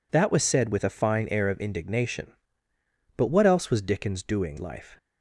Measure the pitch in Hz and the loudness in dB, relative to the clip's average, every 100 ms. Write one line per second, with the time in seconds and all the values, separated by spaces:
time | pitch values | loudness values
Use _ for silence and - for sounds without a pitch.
0 | _ 151 208 156 - 139 113 101 98 - | _ 2 4 2 2 2 2 0 -2 0
1 | 110 110 90 107 98 95 104 87 90 113 | 0 0 0 0 0 -2 -4 -6 -4 -2
2 | 120 - - _ _ _ _ _ _ _ | -2 -6 -12 _ _ _ _ _ _ _
3 | _ - 120 175 214 180 - 117 95 98 | _ -2 2 4 6 4 0 -2 -2 -4
4 | 107 92 - 104 85 71 85 60 - - | -2 -6 -4 -4 -4 -6 -12 -12 -16 -20
5 | _ _ | _ _